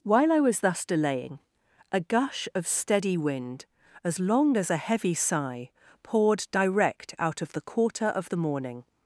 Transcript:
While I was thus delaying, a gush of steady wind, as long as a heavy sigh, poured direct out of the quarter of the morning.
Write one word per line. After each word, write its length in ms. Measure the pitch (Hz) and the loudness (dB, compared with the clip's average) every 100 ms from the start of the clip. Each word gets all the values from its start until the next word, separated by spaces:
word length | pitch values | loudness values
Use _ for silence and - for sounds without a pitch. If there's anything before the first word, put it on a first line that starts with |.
While 280 | 202 220 311 | 4 4 6
I 80 | 320 | 4
was 220 | 277 208 | 4 2
thus 220 | 190 170 | 0 -2
delaying, 540 | - 165 147 135 131 135 _ _ _ _ _ | -2 0 0 -2 -6 -14 _ _ _ _ _
a 80 | 190 | -4
gush 480 | 165 226 277 - - | 0 0 0 -6 -6
of 100 | 190 | -6
steady 520 | 170 - - 202 190 180 | -2 -4 0 0 2 0
wind, 500 | 151 135 123 127 - _ _ - | 0 -2 -6 -10 -14 _ _ -6
as 160 | 175 165 | -6 -2
long 380 | 185 240 302 233 | 0 4 4 2
as 140 | 185 | 0
a 60 | 165 | -2
heavy 360 | - 226 185 | 0 0 0
sigh, 560 | 165 - 160 135 123 127 _ _ _ | 0 0 -2 -4 -8 -14 _ _ _
poured 460 | - 226 214 214 - | -2 2 4 2 0
direct 640 | 190 190 196 175 - - - | 0 2 2 0 0 -16 -4
out 240 | 165 - | -4 -2
of 100 | 165 | -6
the 80 | 151 | -8
quarter 460 | - - 226 - 214 | -6 -2 -2 0 -2
of 220 | - 180 | -2 -4
the 120 | 175 | -2
morning. 420 | 160 139 131 123 - _ | -2 -4 -6 -12 -18 _